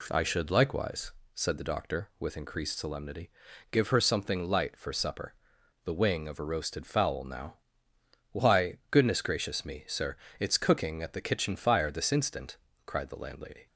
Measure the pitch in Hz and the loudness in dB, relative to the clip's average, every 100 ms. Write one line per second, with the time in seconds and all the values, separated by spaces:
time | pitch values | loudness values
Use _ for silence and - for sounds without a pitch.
0 | - 80 82 90 80 95 139 - - - | 0 0 0 -2 2 4 4 2 -4 -8
1 | - - - - - 78 80 73 - 85 | -12 -14 -18 -4 -2 -2 -2 -4 -4 -6
2 | - _ 80 80 73 - 76 - 78 73 | -6 _ -6 -6 -8 -6 -6 -6 -6 -6
3 | 73 76 87 _ - - - 110 110 123 | -8 -10 -12 _ -20 -20 0 2 4 4
4 | - 107 95 92 87 95 76 - - - | 4 2 0 -2 2 2 0 -6 -8 -4
5 | 78 - - _ _ _ _ _ - 82 | -4 -4 -12 _ _ _ _ _ -6 2
6 | 107 82 76 73 76 80 - - 80 110 | 2 2 -4 -6 -2 -2 -4 -8 -2 2
7 | 90 65 65 64 78 - _ _ _ _ | 2 0 -8 -10 -10 -14 _ _ _ _
8 | _ _ _ 98 127 95 90 - _ 143 | _ _ _ 2 6 6 4 -6 _ 6
9 | 123 90 - 78 - - 73 67 - - | 6 2 -2 -4 -4 -6 -8 -12 -8 -4
10 | 73 - - - 98 - - 160 80 80 | -4 -6 -18 -6 -2 0 4 4 2 -4
11 | 82 95 - - - 92 - 110 76 76 | -6 -6 -2 -2 -2 0 4 4 2 -2
12 | - 147 139 - 65 - _ _ - - | 0 0 0 -6 -10 -16 _ _ -6 -4
13 | 69 - 65 69 - - - | -4 -8 -10 -10 -14 -16 -20